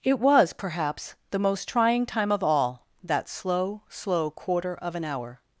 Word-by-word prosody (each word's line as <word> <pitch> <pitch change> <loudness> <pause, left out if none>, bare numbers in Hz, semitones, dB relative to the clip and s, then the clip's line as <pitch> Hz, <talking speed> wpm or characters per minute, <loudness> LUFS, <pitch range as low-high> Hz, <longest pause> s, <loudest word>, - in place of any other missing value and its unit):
It 265 -1 +3
was, 270 -8 +6
perhaps, 165 -6 -4 0.2
the 195 - -1
most 195 0 0
trying 240 +1 +3
time 210 -3 0
of 205 -2 +1
all, 125 -5 +1 0.2
that 155 -5 -1
slow, 185 +3 -3
slow 170 -6 -2
quarter 180 +2 -3
of 175 0 -6
an 170 -2 -4
hour. 125 -4 -6
180 Hz, 170 wpm, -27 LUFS, 155-205 Hz, 0.2 s, was